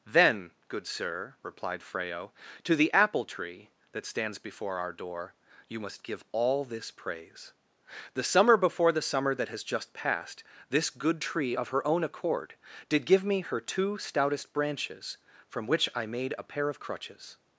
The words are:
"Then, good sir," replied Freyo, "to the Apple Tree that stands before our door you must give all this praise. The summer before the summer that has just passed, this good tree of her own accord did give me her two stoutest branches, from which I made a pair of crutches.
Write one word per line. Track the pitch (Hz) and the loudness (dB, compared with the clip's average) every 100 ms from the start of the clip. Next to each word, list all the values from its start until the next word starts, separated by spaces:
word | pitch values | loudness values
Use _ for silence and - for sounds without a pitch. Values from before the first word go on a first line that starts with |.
"Then, | - 135 170 107 87 _ _ | 6 8 8 4 -6 _ _
good | 107 - | -8 -6
sir," | - 92 85 113 135 | -6 -6 -6 -8 -10
replied | 95 - 95 90 | -14 -6 -6 -6
Freyo, | - 92 90 85 98 - - - | -6 -6 -4 -6 -10 -14 -20 -12
"to | - | 0
the | 156 156 | 4 6
Apple | 185 208 143 | 6 4 2
Tree | 110 - 87 92 107 _ _ | -4 -8 -8 -10 -20 _ _
that | 110 - | -10 -6
stands | 120 110 101 | -4 -4 -6
before | 107 - 101 92 | -12 -8 -6 -4
our | 90 | -6
door | 85 92 87 90 _ _ - _ | -6 -8 -8 -10 _ _ -20 _
you | 113 | -8
must | 101 - | -8 -10
give | - 101 - | -8 -10 -6
all | 110 120 139 | 0 2 2
this | 131 113 - | -2 -8 -10
praise. | - 95 82 85 - - _ _ _ - - - | -10 -8 -8 -10 -18 -20 _ _ _ -20 -18 -8
The | - | -4
summer | - 185 226 220 | 4 6 8 8
before | 175 - 165 | 4 4 4
the | 156 | 4
summer | - 139 135 | 0 0 0
that | 127 113 | 0 -4
has | 113 | -6
just | - 117 - | -4 -4 -4
passed, | - 143 90 - - - - - | -4 -2 -2 -4 -16 -20 -20 -2
this | 143 160 | 0 0
good | 123 143 165 | 0 0 0
tree | - 165 131 | -2 -2 0
of | 127 123 | -2 0
her | 131 147 | 0 2
own | 170 | 0
accord | 160 - 175 101 80 - - - - | 0 -4 -2 -2 -4 -16 -20 -20 0
did | 151 156 | 0 6
give | 190 196 | 4 6
me | 196 | 0
her | 175 120 | 0 -4
two | - - 196 208 | -2 -2 -2 -2
stoutest | - - 139 143 - | -2 0 2 0 -4
branches, | 147 147 147 - - - - _ - _ | -2 -2 -2 -8 -10 -12 -14 _ -20 _
from | 123 110 | -6 0
which | 160 - | 0 0
I | 123 110 | -2 -4
made | 120 131 - | -4 -4 -6
a | |
pair | - 147 147 | -6 -2 -2
of | 139 | -4
crutches. | - 92 - 101 - - _ | -8 -8 -8 -14 -18 -20 _